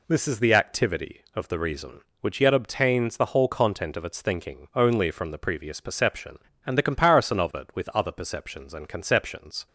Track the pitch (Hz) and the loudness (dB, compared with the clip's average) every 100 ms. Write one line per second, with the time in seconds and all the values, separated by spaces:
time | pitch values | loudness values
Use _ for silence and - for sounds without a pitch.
0 | - 160 - 113 117 107 - - 113 82 | 0 0 0 0 4 4 4 -2 -2 -2
1 | - - _ - - 82 82 73 65 - | -8 -14 _ -10 -6 -4 -4 -4 -12 -18
2 | _ _ 104 - 135 135 107 - 131 123 | _ _ -6 4 4 4 -2 0 2 2
3 | 117 - - 139 131 - 113 98 82 80 | -2 -2 0 2 2 2 2 2 -6 -6
4 | 82 - - 90 - 67 71 127 120 117 | -8 -6 -4 -4 -8 -16 -8 2 4 4
5 | 85 - 85 76 - 80 76 76 - - | 0 -2 -8 -4 -4 -4 -8 -10 -10 -2
6 | 113 - - - _ _ - 131 - 139 | -2 -2 -18 -20 _ _ -2 0 0 2
7 | 170 156 - 101 85 71 65 - - 107 | 6 6 4 0 0 -4 -8 -8 -2 -2
8 | 92 - - 82 - - 69 78 76 90 | -2 -6 -8 -8 -10 -16 -12 -14 -10 -10
9 | - 117 - - 80 - - | 2 2 2 -14 -14 -14 -12